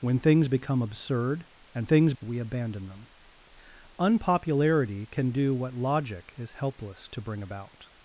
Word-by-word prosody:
When 125 +1 +2
things 155 +4 +5
become 135 0 0
absurd 125 +7 -3 0.3
and 115 -2 -4
things, 155 +5 +5
we 120 +3 -6
abandon 115 -4 -6
them. 100 +5 -18 0.9
Unpopularity 160 - +2
can 130 +2 -2
do 135 +1 +1
what 130 0 -5
logic 125 - -3
is 115 -1 -10
helpless 110 -8 -8
to - - -10
bring 105 -1 -8
about. 100 0 -14
125 Hz, 140 wpm, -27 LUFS, 110-145 Hz, 0.9 s, things